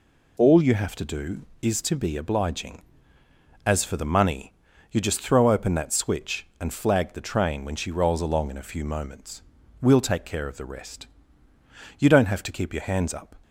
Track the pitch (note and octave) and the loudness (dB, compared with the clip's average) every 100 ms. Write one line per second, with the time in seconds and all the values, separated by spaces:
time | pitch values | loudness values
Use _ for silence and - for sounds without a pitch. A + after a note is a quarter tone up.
0 | _ _ _ - B2 E3+ C#3+ G#2 G2+ - | _ _ _ 4 6 8 6 2 -2 -6
1 | D2 D2 D2 G#2 - - A2+ A2 - D3+ | -8 -6 -6 -8 -12 -4 -4 -2 -4 -2
2 | F#2+ D2 D#2 G#2+ F#2 D#2 - - - _ | -2 -4 -2 0 0 -4 -12 -16 -20 _
3 | _ _ _ _ _ _ - G2 - E2 | _ _ _ _ _ _ 0 0 0 -4
4 | D2+ F#2 F#2+ C2+ - _ _ _ _ A#2 | 0 2 2 0 -12 _ _ _ _ -2
5 | G2+ - - C3 A#2+ G#2+ G2 E2+ C#2+ - | -2 -4 2 4 6 4 0 -2 -2 -4
6 | - E2+ - - - _ E2+ - A2 F#2+ | -2 -6 -6 -12 -12 _ -8 -4 0 0
7 | E2 - - A2+ F2+ C#2+ C#2 D2+ - E2 | 0 -8 -4 0 0 -2 -8 -8 -6 0
8 | F2 E2 E2 D#2+ D2 C2+ - D#2+ D2+ D2+ | 0 0 0 -2 -2 -8 -10 -8 -6 -6
9 | C#2+ C#2 - - _ _ _ - B2 C3+ | -8 -14 -18 -20 _ _ _ -2 4 4
10 | - F2 - E2 C#2+ - C2 C2+ - - | 4 -4 -4 -8 -8 -10 -14 -14 -16 -20
11 | - _ _ _ _ _ _ - - - | -20 _ _ _ _ _ _ -20 -20 2
12 | C#3 D3 G#2 G2+ - - F2+ D#2+ - F#2+ | 6 6 6 -2 -6 -8 -6 -6 -2 -2
13 | F2 - - - _ | -2 -6 -16 -20 _